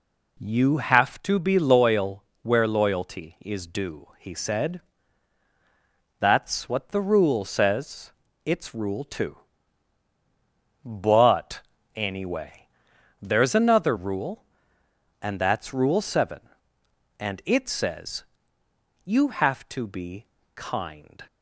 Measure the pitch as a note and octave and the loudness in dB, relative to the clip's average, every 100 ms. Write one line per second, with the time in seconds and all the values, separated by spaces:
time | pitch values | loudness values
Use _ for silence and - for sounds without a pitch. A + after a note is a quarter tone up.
0 | _ _ _ _ G2+ A2+ C3 D3+ - B2 | _ _ _ _ -4 0 2 0 4 4
1 | C3 - - G3+ E3+ F#3+ C#3+ B2+ A#2+ G#2+ | 4 -4 -2 -2 2 0 6 6 6 2
2 | G2 G2 _ _ A2 A#2 A2 G#2+ G#2 F#2 | -2 -8 _ _ 0 2 2 2 2 0
3 | F2+ - D#2 - G2+ G2+ E2+ G2+ F#2+ D2+ | -6 -12 -16 -16 -10 -10 -6 -6 -6 -8
4 | - _ F#2+ E2 - G#2+ D3+ F3 _ _ | -18 _ -12 -10 -6 -4 -4 -6 _ _
5 | _ _ _ _ _ _ _ _ _ _ | _ _ _ _ _ _ _ _ _ _
6 | _ _ G2+ B2 - - - B2+ - G3+ | _ _ 2 2 0 -10 -4 -6 -4 -4
7 | F#3+ G#3 E3 A#2 G2 - G2+ G#2+ D3+ - | 2 2 4 0 -4 0 0 0 -6 -16
8 | - _ _ _ - F3 - A#2 G2+ G2+ | -20 _ _ _ -6 -6 -6 -6 -6 -6
9 | D3 - F2 - _ _ _ _ _ _ | -8 -6 -6 -8 _ _ _ _ _ _
10 | _ _ _ _ _ _ _ _ B2+ G#2+ | _ _ _ _ _ _ _ _ -14 -4
11 | G#2 G#2+ A#2+ F2 - - _ _ _ - | 4 8 8 6 -2 -18 _ _ _ -8
12 | G#2 F#2+ F#2 E2 C#2+ - _ _ _ _ | -6 -6 -6 -8 -10 -18 _ _ _ _
13 | _ _ G2 G#2+ B2+ G#3+ A#3 A3+ D#3+ G#2+ | _ _ -2 0 2 2 4 2 2 -2
14 | F#2+ F#2+ C3 G#3+ _ _ _ _ _ _ | -4 -6 -6 -10 _ _ _ _ _ _
15 | _ _ G#2 G2 F#2+ A2 - C3 C3 F#3 | _ _ -8 -2 0 0 -2 0 2 0
16 | - D#3+ A#2 - _ _ _ _ _ _ | 0 -2 -2 -6 _ _ _ _ _ _
17 | _ _ G#2 G2 - B3+ C4 - F#2+ D#2+ | _ _ -8 -8 -2 -2 -2 -6 -4 -6
18 | E2 - _ _ _ _ _ _ _ _ | -14 -14 _ _ _ _ _ _ _ _
19 | - A#3 C#4+ - D3 C3+ - - A2 G2 | -2 0 0 2 0 0 -10 -8 -8 -8
20 | F2 F#2+ _ _ _ - - A#2 E2+ D2+ | -10 -12 _ _ _ -18 -6 -6 -6 -12
21 | - - - _ | -20 -20 -20 _